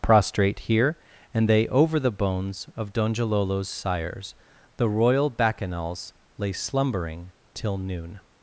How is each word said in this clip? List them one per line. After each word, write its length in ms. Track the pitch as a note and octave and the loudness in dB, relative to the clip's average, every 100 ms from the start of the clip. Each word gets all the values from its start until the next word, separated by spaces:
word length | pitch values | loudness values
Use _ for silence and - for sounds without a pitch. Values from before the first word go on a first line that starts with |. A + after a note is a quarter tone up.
Prostrate 580 | - A2 - - G2 - | 8 6 6 2 0 0
here 380 | - A2+ C3+ E3 - - - | 0 2 2 -2 -16 -20 -6
and 140 | A2+ A2 | 0 4
they 200 | A2 A2+ | 4 4
over 320 | B2+ D#3+ D#3 | 4 4 2
the 120 | C3 | 0
bones 560 | G2+ G2 F#2 F#2+ F#2+ - | 0 0 0 -4 -6 -12
of 180 | - G#2 | -10 -4
Donjalolo's 760 | A2+ A2 A2+ A2+ G#2 F#2+ G2 F#2+ | -2 0 0 0 0 0 -2 -4
sires, 640 | - G2 F2 E2 - G2 - _ - _ - | -6 -4 -4 -4 -8 -14 -18 _ -20 _ -2
the 120 | A#2 | 0
royal 420 | G#2 A#2+ C3+ C#3+ | 2 4 4 0
bacchanals 800 | A#2 A2+ - F#2 F2 E2 F2 - _ _ - | 0 0 0 -6 -4 -6 -8 -12 _ _ -6
lay 140 | G2+ | -6
slumbering 800 | F#2 - C3+ C#3 G2+ E2 D#2+ F2+ _ _ | -4 -4 -2 0 -2 -4 -8 -14 _ _
till 240 | - A2 G2 | -6 -4 -4
noon. 420 | F#2+ F2+ E2 F#2+ _ _ | -4 -6 -8 -14 _ _